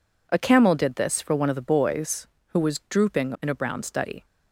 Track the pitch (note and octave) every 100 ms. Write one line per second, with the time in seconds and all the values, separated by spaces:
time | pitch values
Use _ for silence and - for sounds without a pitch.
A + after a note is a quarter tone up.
0 | _ _ _ F3 - B3+ A3 D#3 C#3+ -
1 | - - - D3+ C#3+ C3+ C3 D#3 A#2+ D3+
2 | D#3 - - _ _ F3+ D#3 D3 _ G3
3 | G#3 D3 C3 - D3 C#3 B2+ G2+ - -
4 | C3+ - _ _ _